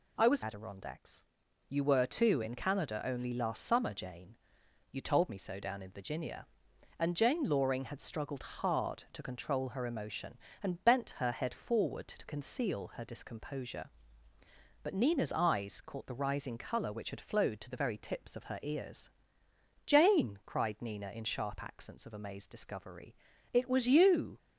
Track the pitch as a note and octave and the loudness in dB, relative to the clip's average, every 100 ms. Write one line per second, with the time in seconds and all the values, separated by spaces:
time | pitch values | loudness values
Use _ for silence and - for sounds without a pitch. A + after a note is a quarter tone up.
0 | _ - A3+ C#4 A2 G#2 G#2 F#2+ C#2 - | _ 4 4 4 0 -6 -10 -8 -10 -8
1 | - - _ _ _ _ _ C#3 C#3 C3+ | -6 -6 _ _ _ _ _ 0 4 4
2 | B2+ - A#3 D3 A2 A#2+ F#3+ G3+ D#3 G#2+ | 4 4 4 4 0 -2 -2 0 -2 -4
3 | B2+ B2 B2 B2 A2+ A2 - A#3+ A3 G2+ | -2 -2 -2 0 -2 0 2 2 0 -4
4 | F#2 E2+ F#2 A2+ _ _ _ _ _ C#3 | -8 -10 -18 -20 _ _ _ _ _ -8
5 | - D3 F3+ G2 - G2 G2 G2 F#2+ G2+ | 2 2 2 -4 -6 -6 -6 -6 -10 -12
6 | - D#3 C3+ - - _ _ _ - - | -8 -6 -6 -10 -14 _ _ _ -20 -2
7 | E3+ E3+ A3+ E4+ A#3 C#3+ C3+ C3 C3+ C#3+ | 0 4 2 4 2 4 4 0 -4 -4
8 | - E3 D3 C3+ - - F#3 D3 G#2 G#2 | -2 -2 -4 -6 -8 -4 0 2 0 -6
9 | - - - B2+ - C3+ C3 C3 A#2+ A#2 | -12 -12 -8 -8 -2 -2 -2 -4 -4 -4
10 | G#2+ - - - - - F#3+ F3 - B3+ | -6 -8 -10 -14 -20 -6 -4 2 4 4
11 | - - B2 - B2+ - - A#3 D#3 A2+ | 0 -2 -2 0 -4 -4 0 2 2 -2
12 | - - - C#3+ - - A#3 G#2+ F2+ - | -10 -14 -8 0 2 2 0 -2 -6 -8
13 | A#2 A#2 - A2+ - C3+ B2 E2 - - | -6 -6 -6 -10 -8 -8 -6 -8 -10 -16
14 | - - - - - - - _ - F#3+ | -20 -20 -20 -20 -20 -20 -20 _ -6 2
15 | C4+ E4 D#3 - F3 A2 G2 - - C3+ | 2 4 2 4 2 2 0 -2 -2 -10
16 | - B2 C#3 C#3+ C#3 A#2+ - A#3 B2 G#2 | -8 -2 0 0 0 -4 -4 -2 -2 -4
17 | - - - G#3+ E3 G#2+ - - C3+ G#2+ | -6 -8 -2 2 2 0 -10 -2 -2 -2
18 | - - - - - G2+ D3+ D3+ F#2 - | -6 -6 -4 -8 -8 -6 -4 -4 -2 -2
19 | - _ _ _ _ _ _ _ - D4 | -2 _ _ _ _ _ _ _ 6 8
20 | F4+ G4 A#2+ G2 - C#3+ A2+ G#2+ A#2 G#2 | 8 6 2 -4 -6 0 0 -2 -6 -4
21 | G2+ A2+ A2+ - G#2+ - - - - F2 | -6 -6 -4 -2 -4 -4 -10 -6 -8 -6
22 | A#2 G#2+ G2+ G2 - - - G2 F#2 F2 | -8 -8 -8 -6 -4 -2 -2 -4 -8 -14
23 | - - _ _ _ A#3+ B3 B3+ A#3 C#4+ | -16 -18 _ _ _ 2 4 2 6 8
24 | F#4+ D4+ G2+ F#2+ _ | 8 6 0 -8 _